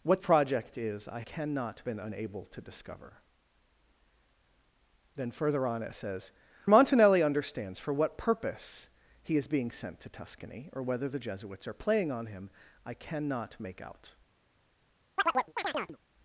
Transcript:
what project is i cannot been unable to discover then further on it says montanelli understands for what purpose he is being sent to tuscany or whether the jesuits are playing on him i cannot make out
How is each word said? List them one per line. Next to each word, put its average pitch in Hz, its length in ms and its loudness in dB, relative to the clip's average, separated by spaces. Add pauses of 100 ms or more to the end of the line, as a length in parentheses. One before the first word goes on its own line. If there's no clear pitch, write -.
what 180 200 2
project 143 600 2
is 107 300 -4
i 117 140 -8
cannot 143 640 -6
been 113 140 -4
unable 101 480 -8
to - 160 -14
discover - 560 -16 (2000)
then 127 180 -4
further 143 340 0
on 117 160 -2
it 98 120 -8
says 98 380 -8 (360)
montanelli 208 560 10
understands 135 560 0
for 147 140 -4
what 147 240 0
purpose - 720 -4 (320)
he 156 160 2
is 131 100 0
being 131 240 0
sent - 300 -10
to - 80 -14
tuscany - 640 -14
or 135 80 -6
whether 127 260 -2
the 135 120 -4
jesuits 101 480 -8
are 110 60 -8
playing 202 380 0
on 117 140 -6
him 98 240 -12 (340)
i 123 120 -8
cannot 143 640 -6
make 95 200 -10
out - 360 -16 (2000)